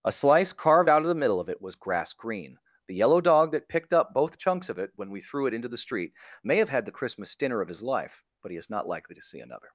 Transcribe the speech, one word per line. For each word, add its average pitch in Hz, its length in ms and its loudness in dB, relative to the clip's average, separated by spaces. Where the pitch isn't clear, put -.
A 110 80 0
slice 151 400 4
carved 160 380 6
out 156 160 6
of 160 60 -2
the 175 80 2
middle 113 240 2
of 85 80 -8
it - 120 -8
was 92 140 -12
grass 87 380 -4
green. 92 460 -12
The 95 80 -12
yellow 123 260 4
dog 160 300 4
that 147 180 -4
picked - 240 -2
up 170 220 2
both 151 240 -2
chunks 185 300 -2
of 90 100 -8
it 98 160 -8
when 98 160 -12
we 98 100 -10
threw 139 260 -4
it 117 80 0
into 117 140 -6
the 120 80 -10
street 113 360 -6
may 143 140 0
have 214 100 2
had 123 180 -2
the - 60 -12
Christmas - 420 -10
dinner 127 280 -4
of 85 80 -6
his 87 120 -12
life, 117 440 -6
but 90 100 -14
he 85 60 -10
is - 120 -14
not 107 180 -6
likely 85 280 -10
to - 60 -20
see - 180 -16
another." 60 240 -18